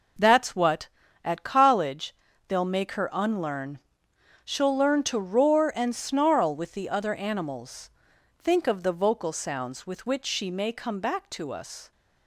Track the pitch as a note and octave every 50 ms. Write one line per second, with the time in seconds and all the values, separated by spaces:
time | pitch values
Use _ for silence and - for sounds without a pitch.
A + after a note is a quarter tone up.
0 | _ _ _ - G3+ A3 A#3 B3+ B3+ - - F#3 F3 D#3+ D#3 - - - _ _
1 | _ _ _ _ - - E3+ - _ - - C4+ C4+ C#4 B3+ G3+ D#3+ C3+ C#3 D#3
2 | - - _ _ _ _ _ _ _ _ F#3+ F3+ F3+ F3+ F#3+ F#3+ G3 - - G#3
3 | F#3 - - F3+ G3+ A3 A3 G3 E3 D3+ C#3+ C#3 C3+ C#3 C#3+ C#3 _ _ _ _
4 | _ _ _ _ _ _ _ _ _ - - - C#4 C#4 C4+ C4 C#4 C#4+ D4 D4
5 | C#4 - B3+ A3 F#3+ F3+ F#3+ A#3+ C#4 D4+ D4+ D#4 D#4 D4+ - - A#3+ A#3+ A#3 -
6 | - - C4+ C#4 D4 D#4+ D#4 C4 F#3 D#3 D3 C#3+ E3+ - - G3+ F#3+ - F3 G#3
7 | G3+ G#3+ G#3 - G3 G#3 G#3+ G3 E3 C#3+ C3+ B2 A#2 - - - - - _ _
8 | _ _ _ _ _ _ _ _ _ E4 F4 F4+ - B3+ G#3 F#3 F3 F#3 E3+ E3+
9 | G3 G#3 A#3 - - D#3+ D#3 - - E3+ C#3+ C3 B2+ B2 C3 - - F#3 F#3 -
10 | - A#3 C4+ C4+ - - - - G#3 F#3 F3+ F#3+ G3+ A3+ A#3 - - B3 G#3 G3
11 | F3+ A#3 F4+ G4 _ _ - - E3+ C#3 A2 E2+ F#2+ - - - - - _ _
12 | _ _ _ _ _